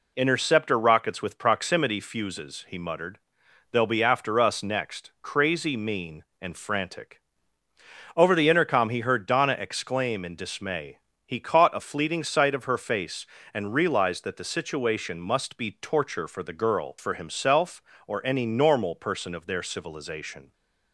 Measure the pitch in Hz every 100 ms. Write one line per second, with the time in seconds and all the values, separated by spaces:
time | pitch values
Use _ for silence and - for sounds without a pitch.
0 | _ - 131 127 - 160 - 123 113 113
1 | - - 104 - 120 110 - 175 139 104
2 | - 117 101 87 71 - - 92 85 80
3 | 85 95 _ _ _ _ _ 120 110 113
4 | 117 123 - 113 113 - 101 104 82 -
5 | - _ - 143 151 165 160 123 110 101
6 | 85 78 _ _ 90 82 - 104 90 -
7 | - - _ _ _ _ _ _ - -
8 | - - 180 175 151 170 156 131 110 120
9 | 117 123 95 123 139 127 98 - - 131
10 | 127 107 87 82 92 - 95 87 71 -
11 | _ _ _ 123 - 160 170 107 - 143
12 | 151 165 147 160 143 135 131 123 - 110
13 | 82 - - - - 110 101 127 175 117
14 | 92 90 101 - 87 170 - 147 120 110
15 | - 85 90 135 - - 113 - - 156
16 | - - 80 - 87 80 113 98 69 -
17 | 101 90 82 - 135 147 175 - _ -
18 | - 104 131 135 117 113 151 139 92 82
19 | 107 95 92 85 90 92 - 98 82 78
20 | 73 78 73 69 69 _ _ _ _